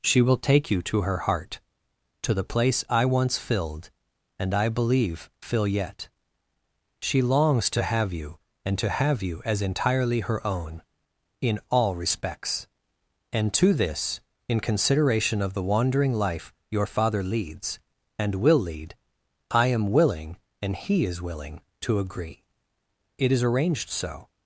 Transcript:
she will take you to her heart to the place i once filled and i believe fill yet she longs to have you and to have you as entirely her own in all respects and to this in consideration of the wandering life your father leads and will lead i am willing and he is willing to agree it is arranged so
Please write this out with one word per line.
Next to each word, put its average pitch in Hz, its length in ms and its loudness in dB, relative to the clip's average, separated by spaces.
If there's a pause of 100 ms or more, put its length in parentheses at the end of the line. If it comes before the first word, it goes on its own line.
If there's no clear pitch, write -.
she - 200 4
will 123 160 4
take 143 340 2
you 92 120 2
to 104 200 0
her 90 160 -2
heart - 420 -4 (600)
to 117 100 0
the 95 100 0
place 120 460 0
i 120 160 2
once 127 320 0
filled 82 540 -4 (480)
and 95 140 0
i 104 140 2
believe 117 640 0 (120)
fill 107 260 0
yet 98 420 -4 (920)
she - 220 0
longs 131 500 2
to 120 120 0
have 110 280 -2
you 78 280 -8 (260)
and 98 140 0
to 107 100 0
have 135 340 0
you 85 220 -6
as 107 160 -2
entirely 120 600 0
her 107 240 -4
own 82 360 -4 (580)
in 110 200 0 (100)
all 110 260 2
respects - 720 -4 (640)
and 107 220 0
to 196 200 4
this 95 480 -2 (280)
in 113 100 2
consideration 113 840 2
of 98 120 -2
the 95 100 -2
wandering 127 500 2
life 101 380 -2 (180)
your 101 180 0
father 107 360 0
leads 92 560 -4 (380)
and 104 180 0
will 131 240 4
lead 80 360 -6 (560)
i 120 160 4
am 110 240 2
willing 87 460 2 (260)
and 98 120 -2
he 185 300 0
is 87 160 -4
willing 78 400 -8 (200)
to 110 160 0
agree 92 460 -6 (760)
it 131 140 2
is 127 100 4
arranged 131 480 0
so - 400 -8 (160)